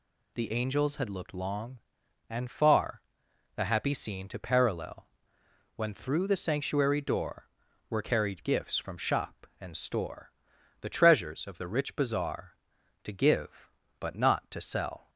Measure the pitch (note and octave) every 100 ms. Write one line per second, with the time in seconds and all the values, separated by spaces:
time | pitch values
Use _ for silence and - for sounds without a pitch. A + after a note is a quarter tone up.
0 | _ _ _ - A#2 A#2 B2+ C#3 D3 -
1 | A2+ F#2+ F2+ F#2 F#2 G2+ A#2+ C3 _ _
2 | _ _ _ A#2 B2 - D3+ B2+ - -
3 | _ _ _ _ _ - F#2+ A2 C#3 C#3+
4 | - F#2+ G2 - - B2+ A#2+ E2+ E2 -
5 | _ _ _ _ _ _ _ - A2 G2+
6 | - D3+ G3 G3 - D3+ - D3 C#3 D3
7 | C#3+ G#2 D#2 - - _ _ _ _ A2
8 | - A2+ G#2 F#2+ - C3 - - - F2+
9 | - C3+ D2 _ - _ F2+ E2+ - A2+
10 | F#2 - - _ _ _ _ _ G#2 -
11 | E3+ D#3+ D#2+ D#2 - F#2+ F2+ A2+ - -
12 | B2+ G#2+ E2 D#2+ F2 _ _ _ _ _
13 | - G2+ C#3+ G#2 D2 - - _ _ _
14 | E2 G#2 B2+ G#2 _ - - G#2+ E2+ -
15 | _